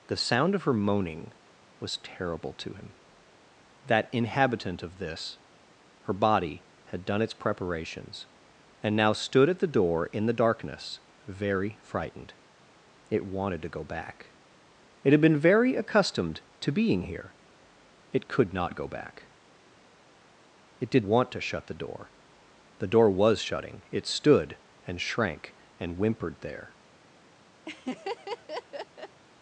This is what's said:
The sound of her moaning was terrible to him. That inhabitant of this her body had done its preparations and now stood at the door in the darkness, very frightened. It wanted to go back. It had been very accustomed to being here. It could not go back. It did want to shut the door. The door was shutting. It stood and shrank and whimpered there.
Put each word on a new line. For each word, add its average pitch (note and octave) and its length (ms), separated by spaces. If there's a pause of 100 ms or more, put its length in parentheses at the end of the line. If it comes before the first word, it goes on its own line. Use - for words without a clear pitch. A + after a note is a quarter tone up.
The G2+ 100
sound D#3 380
of F3+ 80
her C#3+ 100
moaning G2+ 600 (460)
was - 200
terrible E2+ 540
to - 200
him. - 220 (880)
That A2 260
inhabitant A#2 720
of F#2 140
this E2 400 (640)
her A2 120
body F#2+ 520 (200)
had F2+ 200
done G#2 160
its A2 120
preparations - 920 (560)
and G#2+ 120
now G#2+ 180
stood C3+ 340
at F3+ 120
the G3 80
door F2 400
in G#2+ 180
the A#2 80
darkness, A2+ 680 (280)
very G2+ 540
frightened. - 520 (760)
It G#2+ 160
wanted F#2+ 360
to E2+ 80
go D#2 140
back. - 500 (680)
It C#3 100
had D3+ 80
been D#3 160
very G#3 380
accustomed A2+ 680 (200)
to D3+ 100
being C#3+ 320
here. - 320 (760)
It - 160
could F#2 260
not F2+ 220
go C#2+ 120
back. - 420 (1500)
It A#2+ 120
did A#2+ 140
want A2+ 300
to G#2 80
shut - 260
the - 80
door. - 380 (680)
The G#2+ 80
door A2 240
was G2 300
shutting. - 500
It - 160
stood F#2 520 (280)
and F2+ 140
shrank - 560 (240)
and F2 160
whimpered G2 460
there. - 340 (2750)